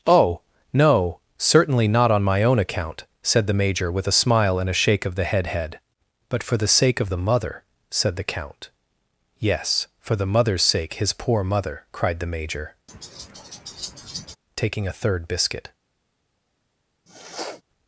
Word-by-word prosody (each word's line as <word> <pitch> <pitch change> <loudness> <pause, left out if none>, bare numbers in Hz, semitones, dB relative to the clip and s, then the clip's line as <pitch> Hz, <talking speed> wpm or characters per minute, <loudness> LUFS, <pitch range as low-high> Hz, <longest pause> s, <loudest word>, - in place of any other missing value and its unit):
"Oh, 130 - +5 0.3
no, 125 - +3 0.2
certainly 135 -8 +4
not 120 +3 +4
on 105 -2 +2
my 95 0 +1
own 125 +3 +4
account," 95 -5 -4 0.2
said 115 -3 +3
the 105 - -1
major 95 -3 -1
with 95 +2 -4
a 100 - +6
smile 110 -6 +3
and 95 0 -3
a 90 -1 0
shake 105 -3 +2
of 100 - -4
the 95 0 -3
head 95 -1 -1
head. 80 -1 -6 0.5
"But - - -4
for 120 - -2
the 105 -1 -2
sake 130 +4 +5
of 110 -6 -3
the 95 - -4
mother?" 110 +7 -2 0.3
said - - 0
the - - -7
count. - - -9 0.7
"Yes, - - 0
for 115 - -3
the 100 -2 -3
mother's 110 -5 +2
sake, 80 - +2
his 105 -2 -1
poor 110 -1 -2
mother!" 100 +1 -4
cried 85 0 -3
the 85 -1 -6
major, 80 -2 -8 1.8
taking 105 -2 -4
a 90 - -6
third 90 -7 -4
biscuit. 90 0 -2
100 Hz, 155 wpm, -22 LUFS, 90-115 Hz, 1.8 s, a